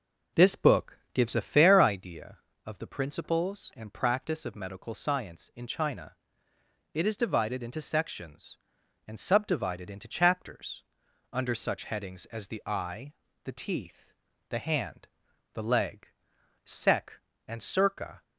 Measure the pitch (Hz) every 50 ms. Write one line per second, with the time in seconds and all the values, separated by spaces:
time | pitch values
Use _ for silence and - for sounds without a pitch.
0 | _ _ _ _ _ _ _ - 175 196 - - - 143 110 92 - - - _
1 | _ _ _ - 120 113 - 113 - - - 147 160 185 196 190 147 110 101 92
2 | - 92 85 78 87 90 107 _ _ _ _ _ _ - 107 _ 113 - - -
3 | 135 143 - - 165 - 165 165 175 190 202 - - - - - 113 104 - -
4 | - 120 123 131 _ - 156 - - 120 104 107 98 92 98 92 - 120 107 -
5 | - 151 143 135 110 90 85 - - - _ 120 120 117 - - 160 147 127 90
6 | 80 82 - _ _ _ _ _ _ _ _ _ _ _ _ _ _ _ _ 151
7 | 175 208 214 - 247 196 147 120 107 110 123 127 120 117 - 156 151 - - 156
8 | 160 - - - 87 78 73 - - - - _ _ _ _ _ _ _ _ _
9 | _ - 110 110 - - 185 214 208 - 185 120 110 92 90 90 90 92 101 98
10 | - - - - 175 175 185 _ _ - - - - - - - _ _ _ _
11 | _ _ _ _ _ _ - 123 131 120 120 - - 120 101 - - - 113 104
12 | 101 92 92 90 - - - 113 101 - 117 104 _ - 104 98 90 87 90 104
13 | 131 147 _ _ _ _ _ _ _ - 127 - - - 190 139 - - - -
14 | _ _ _ _ _ _ _ _ _ _ 123 117 - 156 160 139 104 80 - -
15 | - _ _ _ _ _ _ _ _ _ _ 117 107 113 123 117 101 82 - -
16 | - _ _ _ _ _ _ _ _ _ _ _ _ - - - - 196 156 104
17 | - - - - _ _ _ _ _ - 113 113 - - - 185 196 196 _ -
18 | - 82 87 92 _ _ _